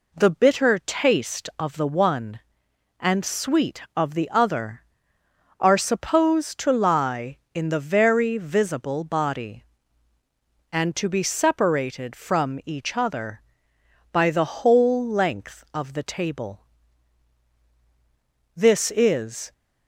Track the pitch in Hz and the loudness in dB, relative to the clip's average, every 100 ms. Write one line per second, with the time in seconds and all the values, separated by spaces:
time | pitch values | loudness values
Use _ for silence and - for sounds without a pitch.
0 | _ - 202 165 262 - 262 202 - - | _ 0 0 6 4 6 0 0 -4 0
1 | 277 180 113 - - - 156 151 147 151 | 2 2 -2 -12 -12 -8 -8 -2 -2 2
2 | 190 139 110 107 _ _ _ _ _ _ | 2 2 -6 -14 _ _ _ _ _ _
3 | 180 190 - - - 311 180 - - - | 0 2 -2 -6 0 0 0 -6 -8 -4
4 | 156 160 151 214 233 143 110 113 _ _ | -2 -2 -2 0 0 -2 -6 -12 _ _
5 | _ _ _ _ _ _ 190 190 - 233 | _ _ _ _ _ _ 2 4 0 -4
6 | - 320 320 320 - - - 254 190 160 | 2 2 4 0 -2 -4 0 2 2 2
7 | 135 120 123 139 _ 170 160 160 143 202 | 0 -4 -10 -14 _ -6 -2 -2 0 4
8 | 226 226 233 226 165 190 208 139 143 143 | 4 4 0 -4 -2 -2 0 -4 -6 -6
9 | 160 156 147 139 113 104 _ _ _ _ | -4 -2 -2 -4 -10 -14 _ _ _ _
10 | _ _ _ _ _ _ _ 160 165 - | _ _ _ _ _ _ _ -2 -2 -2
11 | 196 196 180 - - - 196 147 131 - | -2 -2 -4 0 0 2 0 0 -4 -8
12 | 123 - - 175 139 135 - 147 - 240 | -12 -14 -2 0 0 -4 -8 -8 -6 -4
13 | 240 135 110 110 _ _ _ _ _ _ | -4 -4 -10 -12 _ _ _ _ _ _
14 | _ 170 170 165 156 - 240 240 247 247 | _ 0 2 2 -2 0 4 6 4 0
15 | 240 208 180 101 - - _ 151 139 139 | -2 0 0 -2 -14 -20 _ -8 -6 -8
16 | - - 170 143 107 101 _ _ _ _ | -8 -6 -6 -6 -10 -12 _ _ _ _
17 | _ _ _ _ _ _ _ _ _ _ | _ _ _ _ _ _ _ _ _ _
18 | _ _ _ _ _ - 226 202 - - | _ _ _ _ _ 2 4 4 0 2
19 | 233 143 110 110 - _ _ _ | 2 2 -4 -12 -16 _ _ _